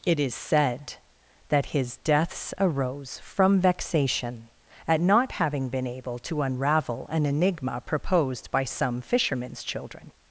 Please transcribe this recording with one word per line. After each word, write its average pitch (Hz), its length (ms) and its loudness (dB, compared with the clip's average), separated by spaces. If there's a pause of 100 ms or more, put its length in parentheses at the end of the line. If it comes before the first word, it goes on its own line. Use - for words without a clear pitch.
It 165 140 2
is 135 140 0
said 139 600 0 (540)
that 143 180 2
his 127 300 -2
deaths - 600 0
arose 139 640 -2
from 196 360 4
vexation, 131 920 0 (380)
at 160 120 2
not 202 340 4
having 135 360 0
been 127 160 -2
able 123 340 -6
to 151 220 -4
unravel 135 720 0
an 156 140 2
enigma 143 600 0
proposed 147 640 0
by 135 140 0
some 123 380 -2
fishermen's 127 640 -2
children. - 480 -10 (200)